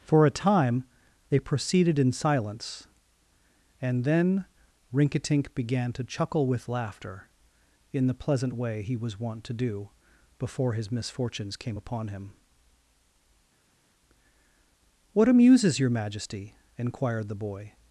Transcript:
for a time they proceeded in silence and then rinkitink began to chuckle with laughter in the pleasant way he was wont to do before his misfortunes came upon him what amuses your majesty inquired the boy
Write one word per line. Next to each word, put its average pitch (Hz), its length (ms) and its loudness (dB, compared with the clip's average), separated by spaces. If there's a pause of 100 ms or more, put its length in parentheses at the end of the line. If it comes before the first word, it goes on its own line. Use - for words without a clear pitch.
for 156 240 6
a 143 60 4
time 135 540 2 (440)
they 139 100 2
proceeded 165 600 2
in 127 120 4
silence 120 760 -4 (920)
and 123 220 -2
then 175 420 2 (480)
rinkitink 143 640 0
began 123 380 -2
to 127 100 -8
chuckle 151 440 -2
with 127 220 -4
laughter 104 600 -8 (640)
in 131 140 2
the 127 60 0
pleasant 127 400 -2
way 113 300 -6
he 120 140 -4
was 110 220 -8
wont 113 260 -8
to - 80 -10
do 110 360 -6 (480)
before 127 360 -4
his 107 180 -6
misfortunes 113 640 -6
came 107 220 -8
upon 110 320 -8
him 101 260 -12 (2750)
what 220 140 6
amuses 247 500 8
your 131 120 2
majesty 107 680 -6 (200)
inquired 120 520 -4
the 107 80 -8
boy 104 380 -10 (160)